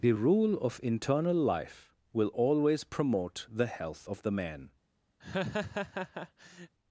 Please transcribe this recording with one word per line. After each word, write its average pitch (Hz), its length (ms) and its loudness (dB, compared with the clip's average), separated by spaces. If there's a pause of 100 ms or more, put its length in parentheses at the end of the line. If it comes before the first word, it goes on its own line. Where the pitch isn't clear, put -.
The 120 120 6
rule 180 480 4
of 120 220 -2
internal 139 540 0
life 101 580 -2 (200)
will 107 160 2
always 147 560 2
promote 107 600 -2
the 110 180 0
health 80 420 -8
of 98 180 -8
the 104 100 0
man. 82 380 -6 (2250)